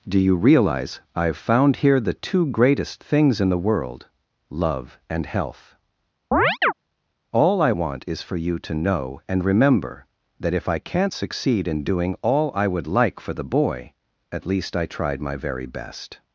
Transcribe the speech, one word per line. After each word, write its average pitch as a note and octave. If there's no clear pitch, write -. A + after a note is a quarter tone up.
"Do G2
you F#2+
realize F2
I've E2+
found C3
here C#3
the G2
two F3+
greatest B2
things D3
in F#2+
the F2+
world, F2
love D2
and D#2+
health? -
All F3
I C#3
want E2
is E2
for F#2
you E2+
to -
know D#2
and F#2
remember G2
that F2
if F2+
I E2
can't F#3
succeed G2+
in D#2
doing F#2
all C#3
I G2+
would F2+
like G#2
for -
the D2
boy, D#2+
at E2
least F#2
I E2+
tried C#2+
my C#2+
very C2+
best. B1